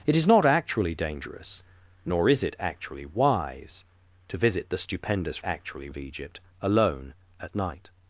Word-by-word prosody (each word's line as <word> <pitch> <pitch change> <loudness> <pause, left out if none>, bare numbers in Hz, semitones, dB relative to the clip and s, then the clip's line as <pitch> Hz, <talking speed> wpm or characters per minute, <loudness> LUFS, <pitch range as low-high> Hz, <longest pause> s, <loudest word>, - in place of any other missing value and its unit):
It 150 - +5
is 165 +2 +5
not 225 -5 +8
actually 120 - +3
dangerous, 80 +5 -7 0.4
nor 85 -1 +2
is 140 -2 +5
it - - -2
actually 70 +1 -7
wise, 90 +5 -1 0.4
to - - -7
visit 115 0 +1
the - - -2
stupendous 95 -4 -3
actually 70 +1 -7
of 70 0 -13
Egypt 70 -1 -11 0.2
alone 95 -10 +2 0.3
at - - -12
night. 95 -1 -5
95 Hz, 150 wpm, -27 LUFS, 75-110 Hz, 0.4 s, not